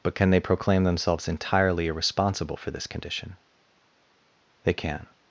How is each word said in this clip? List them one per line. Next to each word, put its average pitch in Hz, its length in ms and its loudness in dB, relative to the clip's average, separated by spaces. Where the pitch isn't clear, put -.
But 92 120 -2
can 95 160 4
they 92 80 6
proclaim 92 440 2
themselves 87 440 0
entirely 85 600 0
irresponsible 82 680 -2
for - 140 -10
this - 160 -10
condition? 82 480 -10
They 90 100 2
can. 76 340 -6